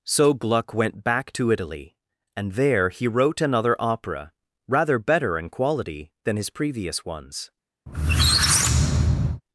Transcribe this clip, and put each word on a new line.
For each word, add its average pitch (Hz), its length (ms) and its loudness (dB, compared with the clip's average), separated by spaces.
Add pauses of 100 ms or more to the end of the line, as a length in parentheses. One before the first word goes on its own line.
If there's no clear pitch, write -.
So 147 300 4
Gluck 113 400 -2
went 110 300 -2
back 120 300 -2
to 120 180 0
Italy, 80 440 -4 (400)
and 101 180 -6
there 110 360 2
he 123 180 -4
wrote 127 320 2
another 120 400 2
opera, 87 520 -4 (360)
rather 143 300 2
better 117 400 0
in 82 120 -6
quality 101 640 -4 (120)
than 107 140 -2
his 104 120 -6
previous 117 540 -6
ones. 73 480 -12 (2000)